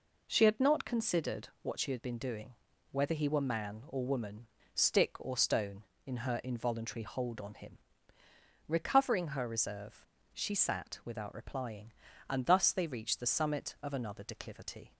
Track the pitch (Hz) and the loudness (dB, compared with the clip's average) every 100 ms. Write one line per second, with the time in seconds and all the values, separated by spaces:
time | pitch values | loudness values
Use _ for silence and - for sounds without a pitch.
0 | _ _ _ - 220 214 269 294 - 233 | _ _ _ 6 6 8 4 4 2 -2
1 | - 175 139 113 - _ 143 - - 123 | 2 0 0 -4 -8 _ -6 -2 -2 -2
2 | 127 120 131 110 117 - _ _ _ 135 | -4 -4 -4 -4 -8 -18 _ _ _ -2
3 | 143 156 143 147 135 113 104 107 131 135 | 0 2 2 2 2 0 -2 -6 -6 -2
4 | 127 131 104 107 120 _ _ - - 202 | 0 0 -2 -8 -14 _ _ -2 2 4
5 | - - - 127 - 123 101 98 - _ | 2 0 -4 0 2 2 0 -6 -16 _
6 | - 123 127 117 131 120 120 113 113 117 | -6 -4 -2 -2 -2 -2 0 -2 -4 -6
7 | 107 - 123 113 104 104 104 - _ _ | -4 -2 -4 -4 -8 -10 -14 -16 _ _
8 | _ _ - - _ _ - 160 - 269 | _ _ -20 -20 _ _ -2 0 4 4
9 | - 202 165 143 123 113 - 101 104 - | 4 0 0 -2 -2 -2 -2 -4 -10 -14
10 | _ _ _ - - 101 - 95 - - | _ _ _ -8 -4 0 0 0 -4 -10
11 | - 110 104 - - 135 123 104 110 - | -8 -6 -6 -8 -6 -4 -4 -8 -12 -20
12 | - - - 135 123 185 - - 165 123 | -20 -20 -4 -2 6 6 6 2 -2 -2
13 | 110 - 123 - 151 147 - - 143 139 | -4 -2 -2 0 2 0 -4 -8 -4 -2
14 | 113 101 - 110 - 101 90 110 - | -2 -6 -10 -10 -10 -10 -10 -12 -16